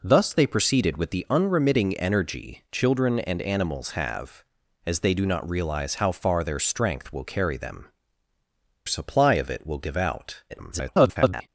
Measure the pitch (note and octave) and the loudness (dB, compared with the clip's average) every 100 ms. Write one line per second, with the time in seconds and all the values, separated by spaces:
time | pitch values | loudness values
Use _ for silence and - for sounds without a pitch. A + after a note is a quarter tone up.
0 | F#2 C#3+ - - C#3 G#2+ - C3+ F2+ D2+ | 6 4 4 0 2 2 2 2 2 0
1 | E2 F2+ - D3 F#3+ F3 C#3 C3+ G2 - | -2 -4 0 0 2 2 2 2 2 0
2 | F#2 G2+ F2 B1+ A#1 - _ - B2+ C3 | 0 0 0 -6 -12 -18 _ 0 2 2
3 | B2+ A#2 - F2 - G2 F2+ C#2 B1 - | 2 0 -2 -4 -2 0 0 -2 -6 -4
4 | C#2 G1+ B1 - _ _ _ _ - F2 | -4 -6 -10 -18 _ _ _ _ -4 0
5 | G2+ F#2+ G2 F2+ E2 F2 E2 D2 C#2+ - | 0 2 0 -2 -2 -4 -2 -4 -4 -2
6 | G2+ - G2 F2 D#2+ C#2+ - - G#2 C2+ | -2 0 0 0 0 -2 -4 0 -2 -2
7 | - C#2 C2 - F2+ C2 B1 G1+ - _ | -8 -10 -6 -2 -2 -2 -8 -12 -18 _
8 | _ _ _ _ _ _ _ _ - - | _ _ _ _ _ _ _ _ -8 -8
9 | - C#3 C#3+ F#2 B1+ B1+ - D2 D#2 D2 | 0 4 6 4 0 -6 -6 -6 -4 -2
10 | F2+ - - - _ - - - C2 - | -2 -4 -12 -20 _ -18 -10 -6 0 4
11 | C3 - - - - | 4 4 0 0 -8